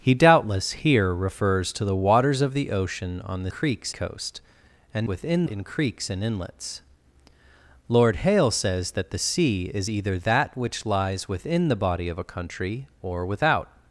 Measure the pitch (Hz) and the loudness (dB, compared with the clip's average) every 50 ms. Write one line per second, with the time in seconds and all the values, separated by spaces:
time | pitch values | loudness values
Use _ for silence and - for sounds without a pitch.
0 | - 131 131 127 160 165 165 151 107 107 101 95 - - - - - 156 139 110 | 4 2 4 8 8 8 8 8 4 0 -2 -2 -2 -4 -8 -2 2 4 4 4
1 | 98 92 90 87 95 95 - - 104 98 95 92 90 - - - 107 101 95 95 | 4 2 0 -2 -2 -4 -2 0 0 2 2 2 0 -4 -4 -4 -2 -2 0 2
2 | 95 98 107 120 127 143 143 127 139 135 131 143 139 - - 98 95 90 - - | 4 6 6 6 6 2 2 0 0 0 0 -4 -4 -2 -2 -2 -2 -2 -4 -6
3 | 92 90 90 90 92 95 92 92 92 92 - - - 156 117 - - - - - | -6 -6 -8 -8 -8 -8 -6 -4 -4 -6 -4 -2 -2 -2 -2 -2 -6 -12 -8 -6
4 | 90 - - - - - - - - _ _ _ _ _ _ _ _ _ - 110 | -8 -8 -6 -8 -10 -10 -10 -14 -20 _ _ _ _ _ _ _ _ _ -6 -4
5 | 110 104 95 90 - 151 170 175 175 - 110 101 95 - - - 156 120 - - | -4 -4 -4 -6 -2 -2 0 0 0 -2 -4 -8 -10 -6 -4 -2 -2 -2 -2 -6
6 | - - 101 92 104 113 113 95 87 - - _ - - - - _ _ _ _ | -8 -6 -4 -4 -2 -2 -2 -4 -6 -8 -12 _ -14 -14 -14 -14 _ _ _ _
7 | _ _ _ _ _ - _ _ _ - - _ _ - - - _ - 117 120 | _ _ _ _ _ -20 _ _ _ -20 -20 _ _ -20 -20 -20 _ 2 4 6
8 | 120 117 107 - - 185 208 202 156 113 - - - 101 92 92 90 - - 101 | 6 6 4 2 2 4 4 4 4 4 2 0 0 0 0 0 -2 -4 -4 -6
9 | 95 - - 87 - - - - 175 135 104 92 90 - - 104 95 110 110 104 | -6 -4 -6 -4 -4 -2 0 2 2 2 2 0 -2 -4 -4 -4 -4 -2 -4 -2
10 | 95 104 95 90 87 110 113 135 147 - - 131 123 117 - - - 110 101 95 | -2 -2 -2 -2 0 2 2 2 0 -2 -4 -6 -6 -6 -6 -6 -4 -2 0 0
11 | 95 95 98 95 - - 98 87 - - 170 170 180 156 120 98 101 92 87 85 | 0 -2 -4 -6 -6 -6 -8 -6 -4 -2 0 0 2 2 2 2 2 0 0 0
12 | 87 85 82 90 90 - - 90 87 82 - - 92 92 110 127 135 - _ _ | -2 -4 -4 -6 -8 -8 -8 -8 -8 -8 -6 -6 -4 -4 -4 -6 -10 -14 _ _
13 | - 92 90 87 90 92 101 - 151 160 143 90 - - _ _ _ _ | -8 -6 -4 -4 -4 -4 -2 0 2 2 2 0 -2 -8 _ _ _ _